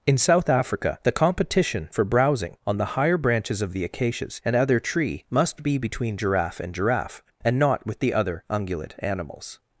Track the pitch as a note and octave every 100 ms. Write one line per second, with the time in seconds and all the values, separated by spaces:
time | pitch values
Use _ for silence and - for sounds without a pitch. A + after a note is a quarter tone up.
0 | - C3+ - F3 E3 B2+ - - D#2+ -
1 | B2+ - D#3+ F#3 F#3 G3 F3 G2+ D#2 -
2 | G2+ A#2+ C3+ C3+ F2 - - G#2 G#2 -
3 | D3+ F3 C3 A#2 - G#2+ G2+ F#2 E2+ -
4 | A#2+ - - - - A#2+ C3+ A#2 - E3+
5 | C3+ D2 _ B2 E3+ - D3 C#3 A#2 -
6 | A#2 G2 G2+ F#2+ E2+ - F2+ F2 G#2 A#2+
7 | - - _ _ A#2 B2+ C#3+ B2 - G2+
8 | B2+ - F#2 E2+ _ G#2 F#2 E2+ - -
9 | G2 F#2+ D2+ - - - _ _